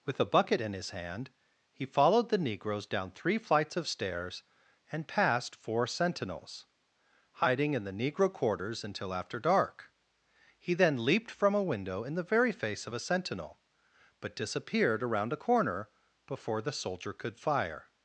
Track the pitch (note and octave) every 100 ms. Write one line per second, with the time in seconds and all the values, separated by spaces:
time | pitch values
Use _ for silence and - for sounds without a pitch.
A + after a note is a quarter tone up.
0 | - - A2 E3 G3 F#3+ A2 F#2+ - F#2+
1 | F2 F#2+ C3+ _ _ _ _ _ C3 -
2 | D3 A3+ A#3 G#3 C#3 G2+ G#2+ G#2 - G#2
3 | F#2 - E3 A3 - D3+ D3+ F#3 D3+ -
4 | G2 F2 F2+ - _ _ _ _ _ D#3
5 | D#3 - F3 B2 - - - A2+ A#2+ -
6 | F3 E3+ G2 D#2+ - - - _ _ _
7 | _ _ _ - E3+ B2+ D3 C#3 G2 G2
8 | C3+ D3 F#3+ F#3+ A#2+ F#2 F#2+ A2+ G#2 F#2+
9 | G2 F#2 - A#2+ D#3 F#3+ A2+ - - _
10 | _ _ _ _ _ _ - F3 F3 C3+
11 | A#2 G#3 A3+ - G3+ G3+ F#3+ A2 F#2 F#2
12 | A#2 E3+ F3 A3 B3 - A2 G2+ - A#2
13 | - F3+ F3+ G2 D#2 - _ _ _ _
14 | _ _ G2+ - G#2+ C#3 - A3+ D#3+ A2
15 | A#2+ G#2+ A2 D3+ - A#3+ D3 F2+ G#2+ _
16 | _ _ - C3+ - A2 A2+ - - F#2
17 | G#2 - A#2+ G2+ - C#3 F2+ D2+ - _